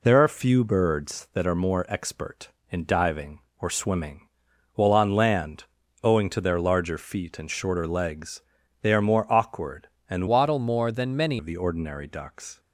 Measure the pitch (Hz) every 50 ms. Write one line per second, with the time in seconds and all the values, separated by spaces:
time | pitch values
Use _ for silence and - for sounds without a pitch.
0 | _ 123 123 139 151 151 - - - 127 127 127 120 107 107 95 92 85 78 73
1 | 73 - - - - _ _ 95 87 90 87 87 92 95 92 90 90 - 101 -
2 | - - - - - - - _ - - _ _ _ _ - 87 80 - 95 85
3 | 87 85 78 76 73 73 76 - _ _ _ _ - 87 - - - 101 95 87
4 | 80 73 69 - _ _ _ _ _ _ _ _ _ _ _ - 104 104 101 107
5 | 104 101 98 104 113 113 104 90 76 78 78 - - _ _ _ _ _ _ _
6 | - 113 110 110 101 92 - 107 92 92 87 87 87 90 92 92 85 82 82 78
7 | - - - 101 87 82 - - 78 78 - - - 95 92 87 82 80 85 90
8 | 90 82 76 78 78 - - - _ _ _ _ _ _ _ _ - 107 107 107
9 | 104 104 110 110 107 - 113 117 113 - - - 82 69 65 - - _ _ _
10 | _ _ 95 90 92 98 117 127 143 147 151 139 120 117 117 117 117 117 113 123
11 | 127 131 131 143 160 160 139 113 76 82 85 87 92 90 82 82 80 76 73 71
12 | 71 69 - 76 69 - _ - - - - _ _ _